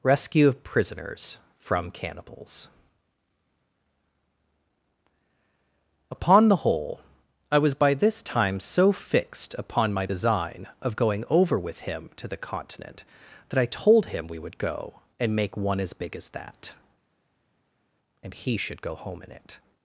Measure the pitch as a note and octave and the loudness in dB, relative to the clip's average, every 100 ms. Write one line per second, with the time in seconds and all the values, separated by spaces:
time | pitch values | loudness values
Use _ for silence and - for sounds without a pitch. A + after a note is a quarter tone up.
0 | C3 C#3+ - D#3 C#3+ B2+ - - G2 - | 4 2 4 6 6 4 -2 0 0 -6
1 | E2 - - - _ _ - F2 F2 - | -12 -10 -10 -12 _ _ -2 -2 -2 -8
2 | F2 - - - C#2 - - _ _ _ | -10 -10 -16 -16 -12 -10 -12 _ _ _
3 | _ _ _ _ _ _ _ _ _ _ | _ _ _ _ _ _ _ _ _ _
4 | _ _ _ _ _ _ _ _ _ _ | _ _ _ _ _ _ _ _ _ _
5 | _ _ _ _ _ _ _ _ _ _ | _ _ _ _ _ _ _ _ _ _
6 | _ - - G3 A3 F#3+ A2+ D#2+ D2+ - | _ -6 6 8 8 6 2 0 -4 -10
7 | - _ _ _ _ D3 D3+ C3+ C#3+ C#3 | -16 _ _ _ _ 2 2 4 2 4
8 | - - - A#2+ G2 F#2+ - - F#3+ F#3+ | 0 0 -4 0 0 0 -2 4 4 2
9 | - A#2 - - - - - - A2 G2 | 0 0 0 -8 -6 -6 -4 0 0 0
10 | F#2+ F#2+ A2+ G2+ E2 - F#2 - B2+ A2 | -2 0 2 0 -2 -8 -18 -8 -6 0
11 | A2+ G#2 A2+ E3 F3+ A2+ F2 - - E2 | 0 0 0 2 2 0 -4 -8 -8 -8
12 | D#2+ - - F2 - F2+ - - - - | -10 -14 -10 -10 -8 -10 -10 -14 -14 -16
13 | - - - - _ C3+ B2 - G#3 A3+ | -20 -20 -20 -20 _ 0 0 2 6 6
14 | - F2+ D#2+ E2 E2+ - F#2 D#2 - - | 4 -8 -8 -10 -10 -6 -6 -4 -10 -16
15 | _ _ A#2 G#2+ G#2 - G2 G2 F#2 - | _ _ -2 0 -2 -2 -2 -2 -4 -6
16 | E2+ F2 - - - - - - _ _ | -10 -10 -12 -12 -14 -12 -14 -14 _ _
17 | _ _ _ _ _ _ _ _ _ _ | _ _ _ _ _ _ _ _ _ _
18 | _ _ G2 - - A2+ - - E2+ D#2+ | _ _ -16 -8 -4 -2 -4 -8 -10 -8
19 | G2+ F2+ F2 - - - _ _ | -10 -12 -14 -20 -20 -20 _ _